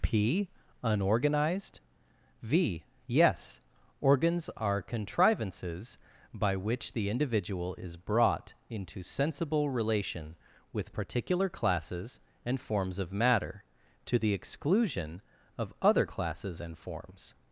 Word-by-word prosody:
P. 115 - +2 0.3
Unorganized? 145 - +2 0.6
V. 110 - +2 0.2
Yes; - - +3 0.4
organs 165 +5 +4
are 100 -2 +1
contrivances 105 - 0 0.4
by 100 -1 +1
which 110 +6 -2
the 105 -4 -1
individual 100 -7 -1
is 85 -2 -9
brought 105 +7 +2 0.2
into 95 -4 -6
sensible 150 - 0
relation 105 - -1 0.4
with - - -4
particular 180 +10 0
classes 90 - -2 0.3
and 125 +2 0
forms 100 -6 -2
of 95 -1 -3
matter, 115 +2 +2 0.4
to 120 - +3
the 110 -3 +2
exclusion 100 - 0 0.4
of - - -4
other - - +6
classes 90 -4 -4
and 85 -1 -8
forms. 80 - -10
110 Hz, 105 wpm, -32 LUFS, 95-140 Hz, 0.6 s, other